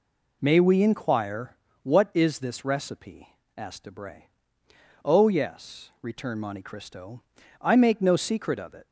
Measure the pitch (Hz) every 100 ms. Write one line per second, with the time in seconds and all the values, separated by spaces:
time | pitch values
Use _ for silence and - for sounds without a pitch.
0 | _ _ _ _ 139 165 180 190 214 208
1 | - 127 101 107 123 _ _ _ 131 165
2 | 208 175 160 - 127 - 135 139 - -
3 | 101 80 - _ _ - 101 - 104 98
4 | 101 87 _ _ _ _ _ _ _ _
5 | - 175 220 180 113 - - - - _
6 | 117 - 127 110 104 98 - 104 - 95
7 | 92 123 _ _ - _ 160 240 240 214
8 | 185 175 - 220 - 120 85 - -